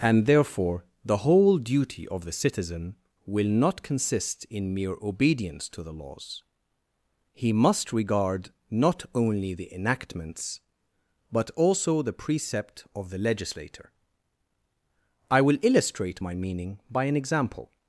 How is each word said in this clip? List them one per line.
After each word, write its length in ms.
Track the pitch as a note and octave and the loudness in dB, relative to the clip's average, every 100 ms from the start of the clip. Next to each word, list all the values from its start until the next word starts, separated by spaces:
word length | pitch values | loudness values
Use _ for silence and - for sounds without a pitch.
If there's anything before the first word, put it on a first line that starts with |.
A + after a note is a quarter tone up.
And 240 | A2+ A2+ | 6 4
therefore 600 | A2 D3 C#3+ - F2+ F2 _ _ | 6 4 4 0 -2 -2 _ _
the 120 | A2+ G#2 | -2 0
whole 420 | C3 F#3 G3 F#3 | 6 6 6 4
duty 480 | A2+ C#3 C3+ - D#2+ | 2 0 0 -6 -8
of 180 | F#2+ | -6
the 60 | E2+ | -6
citizen 640 | - C#3+ - E2+ E2+ E2+ G#2 _ _ - | -2 -2 0 -6 -6 -8 -12 _ _ -4
will 200 | G#2 G#2 | 0 2
not 360 | G#2+ D#3 - | 4 2 0
consist 640 | - C3+ - A2 - - - | -6 -4 -2 -2 -4 -10 -10
in 240 | G#2+ F#2+ | -6 -4
mere 220 | F#2+ F#2+ - | -2 -4 -4
obedience 680 | G#2 F#2+ C#3+ C#3 F#2 C#2+ - | -6 0 2 2 -4 -8 -12
to 140 | - | -12
the 100 | D#2+ | -12
laws; 500 | D#2 C#2 C2+ - - _ _ _ _ _ _ _ _ _ | -12 -12 -14 -14 -16 _ _ _ _ _ _ _ _ _
he 200 | - A#2 | -4 0
must 400 | G#2+ C#3+ G#3 - | 4 4 2 -2
regard 560 | A2+ G2+ G#2 F#2+ F#2+ F#2 _ _ | -2 0 0 0 -2 -8 _ _
not 340 | A2 D3+ F3+ - | 2 2 0 -4
only 420 | B2 A#2 G#2 F#2+ | 0 0 0 -4
the 180 | F2 F#2 | -6 -10
enactments 880 | F#2 G2+ B2+ - F2 D#2+ - - - _ _ _ _ _ _ _ | -4 -2 -2 -6 -12 -10 -10 -12 -12 _ _ _ _ _ _ _
but 180 | A2+ G#2+ | -4 -2
also 520 | - E3+ F#3+ - D#3 | 2 2 2 0 0
the 100 | A#2+ | -2
precept 720 | F#2+ - D3+ - G#2+ G#2+ - - | -6 -4 -4 -2 -6 -6 -16 -16
of 140 | G#2 F#2 | -12 -10
the 80 | F#2 | -2
legislator. 760 | A2 G#2 F2+ - D2+ - - _ _ _ _ _ _ _ _ _ _ _ _ _ _ | 0 0 -4 -10 -14 -18 -20 _ _ _ _ _ _ _ _ _ _ _ _ _ _
I 120 | C3 | 4
will 160 | C#3 D3 | 6 4
illustrate 600 | A#3 B3+ - - F#2 - | 4 4 2 -4 -6 -4
my 140 | F2+ | -6
meaning 460 | F2+ F#2 F2+ F2+ G2+ _ | -4 -4 -4 -8 -10 _
by 140 | B2 | -2
an 120 | C#3 D3 | 0 0
example. 540 | C3+ D#3+ A#2+ - A#1+ _ | 0 -2 -2 -6 -16 _